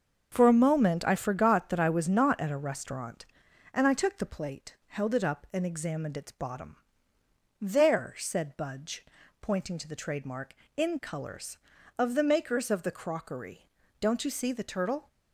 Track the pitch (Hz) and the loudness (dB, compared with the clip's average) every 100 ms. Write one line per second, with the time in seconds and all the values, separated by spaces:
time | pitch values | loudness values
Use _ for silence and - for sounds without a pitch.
0 | _ _ _ - 240 233 262 302 202 170 | _ _ _ 6 8 8 6 6 4 2
1 | - 190 - 190 220 196 - 175 165 170 | 0 0 0 2 4 4 0 0 2 2
2 | 160 202 277 - 151 143 143 135 - 131 | 2 2 2 2 -2 -4 -6 -8 -8 -8
3 | 117 - - _ _ _ - - 269 269 | -8 -12 -20 _ _ _ -8 0 2 2
4 | 381 - - - 143 135 - _ _ - | 0 -2 -6 -4 -8 -8 -16 _ _ -4
5 | 214 240 180 147 - 190 180 165 165 160 | 0 2 0 -2 -6 -4 -4 -4 -6 -4
6 | 156 143 - _ 127 127 76 - _ _ | -6 -8 -12 _ -8 -8 -14 -18 _ _
7 | _ _ _ _ _ _ 202 247 311 254 | _ _ _ _ _ _ -2 4 6 4
8 | - - - 180 151 - 143 135 156 - | -2 -10 -4 -4 -4 -6 -8 -8 -12 -14
9 | _ - - _ - 196 - 170 151 151 | _ -20 -20 _ -2 -2 -2 -8 -8 -8
10 | - 143 135 127 135 _ _ - 330 320 | -6 -6 -6 -8 -10 _ _ -2 -2 -2
11 | - 147 131 - - - _ _ - - | -6 -8 -8 -10 -14 -16 _ _ -14 -2
12 | 240 247 294 311 320 240 240 196 175 - | 0 2 2 2 2 -4 0 -2 -2 -6
13 | - 160 - 131 95 - _ _ _ _ | -6 -6 -8 -10 -10 -14 _ _ _ _
14 | 214 240 285 - 247 240 - 190 180 285 | 0 0 -2 -4 -4 -4 -6 -4 -2 -2
15 | _ _ _ | _ _ _